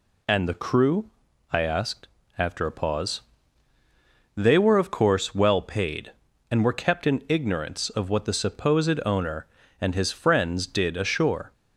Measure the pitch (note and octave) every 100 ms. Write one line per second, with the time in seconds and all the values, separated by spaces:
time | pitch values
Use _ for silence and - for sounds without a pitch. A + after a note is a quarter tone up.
0 | _ _ - G#2 F2+ F2 - B2 C3+ F#3
1 | A3 _ _ _ _ E2+ D#2+ D#2+ A2 -
2 | - _ _ - F2 - D#2+ - D#2+ D2+
3 | F2+ - _ _ _ _ _ _ _ _
4 | _ _ _ - G2+ E3 G#3 G#3 F3+ -
5 | G#2+ F#2+ - G2 G2+ F#2+ - G#2+ F2 D2+
6 | - _ _ _ _ A#2 A2+ A#2+ - F3
7 | D3+ C3 - D#3+ A#2+ F2 D#2 F2 - -
8 | F#2+ G#2 - G2 G2 - D3 D#3 D#3+ D#3
9 | - G2 E2+ D#2 - _ _ _ F#2 F2+
10 | F#2 - E3 D#3 E2+ F2 F2+ G#2 F2 E2+
11 | - - D#3 F2 - _ _